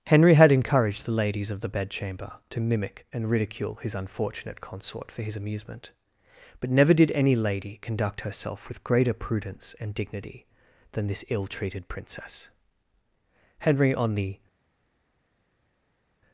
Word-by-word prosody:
Henry 160 +2 +9
had 160 -1 +10
encouraged 125 -5 +3
the - - -3
ladies 105 -1 -1
of 100 -1 -7
the 115 - -4
bedchamber 100 -1 -6
to - - -6
mimic 115 -4 -2
and 115 -2 -4
ridicule 110 -2 -2
his 115 - -6
unfortunate 95 0 -6
consort - - -9
for - - -9
his 110 -1 -5
amusement, 105 +1 -9 0.7
but 125 - -5
never 140 +6 +8
did 165 -2 +6
any 135 -2 +4
lady 100 -2 -3
conduct 105 -2 -4
herself 105 0 -3
with 120 -4 -13
greater 120 -1 +3
prudence 105 -2 -6
and 105 -3 -7
dignity 105 -2 -8 0.5
than 110 - -3
this 100 -1 -1
ill 110 -6 -2
treated 95 -2 -6
princess. - - -7 1.1
Henry, 140 -3 +4
on 115 -5 -1
the 100 -1 -5
110 Hz, 140 wpm, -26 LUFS, 100-120 Hz, 1.1 s, had